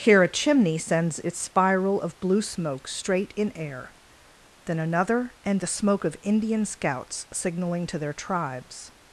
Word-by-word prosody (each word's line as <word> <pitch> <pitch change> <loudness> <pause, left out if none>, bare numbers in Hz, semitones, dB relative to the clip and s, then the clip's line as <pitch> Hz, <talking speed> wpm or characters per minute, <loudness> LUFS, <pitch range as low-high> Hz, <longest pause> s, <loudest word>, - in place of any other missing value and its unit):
Here 200 -5 +9
a - - +6
chimney 235 - +4
sends 165 -1 0
its 175 +2 -5
spiral 190 +1 +3
of 170 - -7
blue 190 +2 +2
smoke 150 -10 -5
straight 195 +1 -2
in 210 0 -2
air; 145 -6 -10 0.7
then 170 -2 -2
another, 195 +10 0
and 200 -1 +1
the 175 - -4
smoke 200 +2 +1
of 160 -2 -2
Indian 215 +1 +1
scouts - - -4
signaling 175 -1 -2
to 170 0 -6
their 145 -1 -4
tribes. 150 -6 -6
185 Hz, 160 wpm, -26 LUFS, 165-205 Hz, 0.7 s, Here